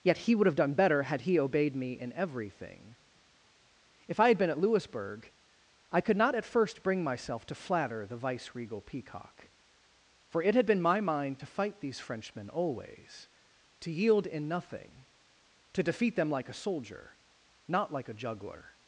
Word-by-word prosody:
Yet 180 Hz, -3 st, +4 dB
he 235 Hz, +1 st, +4 dB
would 210 Hz, -2 st, +5 dB
have 180 Hz, -, +3 dB
done 140 Hz, -, +3 dB
better 150 Hz, -4 st, +5 dB
had 145 Hz, 0 st, -3 dB
he 180 Hz, -2 st, +3 dB
obeyed 145 Hz, 0 st, +2 dB
me 130 Hz, -1 st, -4 dB
in 125 Hz, 0 st, -9 dB
everything. 130 Hz, -, -7 dB, 1.1 s
If 170 Hz, -, -6 dB
I 225 Hz, +3 st, +9 dB
had 235 Hz, -, +7 dB
been 190 Hz, -3 st, +3 dB
at 155 Hz, -1 st, -2 dB
Louisburg" 155 Hz, -, -1 dB, 0.6 s
I 170 Hz, -, +5 dB
could 215 Hz, +4 st, +3 dB
not 230 Hz, +6 st, +4 dB
at 220 Hz, -, -2 dB
first 225 Hz, -3 st, +1 dB
bring 190 Hz, -1 st, +1 dB
myself 120 Hz, -4 st, -5 dB
to -, -, -8 dB
flatter 135 Hz, -, -2 dB
the 120 Hz, -, -11 dB
vice 125 Hz, +1 st, -5 dB
regal 120 Hz, -3 st, -9 dB
peacock; -, -, -14 dB, 0.8 s
for 165 Hz, -, 0 dB
it 205 Hz, +6 st, +4 dB
had 255 Hz, -, +6 dB
been 215 Hz, -4 st, +4 dB
my 175 Hz, +5 st, +4 dB
mind 145 Hz, -7 st, -2 dB
to 145 Hz, -, -13 dB
fight 200 Hz, +3 st, -4 dB
these 135 Hz, -4 st, -7 dB
Frenchmen 110 Hz, -3 st, -10 dB
always; 165 Hz, -7 st, -6 dB, 0.5 s
to 170 Hz, -, -8 dB
yield 205 Hz, +3 st, +4 dB
in 150 Hz, -2 st, -6 dB
nothing; 175 Hz, +2 st, -8 dB, 0.7 s
to 185 Hz, -, +1 dB
defeat 215 Hz, +6 st, 0 dB
them 160 Hz, -4 st, +1 dB
like 135 Hz, -3 st, -3 dB
a -, -, -10 dB
soldier, 165 Hz, -, -7 dB, 0.5 s
not 155 Hz, -, 0 dB
like 130 Hz, -4 st, -6 dB
a 115 Hz, -, -9 dB
juggler. 110 Hz, -3 st, -10 dB
155 Hz, 180 wpm, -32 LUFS, 130-195 Hz, 1.1 s, I